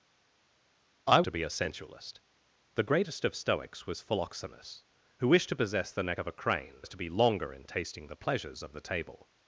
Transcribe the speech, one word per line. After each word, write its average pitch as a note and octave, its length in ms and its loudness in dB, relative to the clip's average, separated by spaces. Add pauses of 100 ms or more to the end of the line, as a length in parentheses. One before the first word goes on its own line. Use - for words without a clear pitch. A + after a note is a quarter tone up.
(1080)
I C3+ 140 10
to E3+ 80 2
be E2 140 0
a D#2 60 -2
sensualist. - 680 -6 (540)
The A#2 80 2
greatest D#3+ 420 0
of A2+ 120 0
stoics - 500 -2
was F2 160 -4
Philoxenus, - 800 -4 (380)
who B2 80 2
wished F3 220 6
to - 60 0
possess G2+ 360 0
the G2+ 100 -2
neck F2+ 180 -2
of F2+ 100 -4
a E2+ 40 -4
crane, C#2 500 -2
as - 100 -16
to F2 80 -14
be E2+ 100 -4
longer F#2+ 420 4
in C2+ 140 -14
tasting - 440 -6
the - 80 -12
pleasures - 460 -4
of C#2+ 100 -12
the D2 80 -10
table. - 480 -6 (180)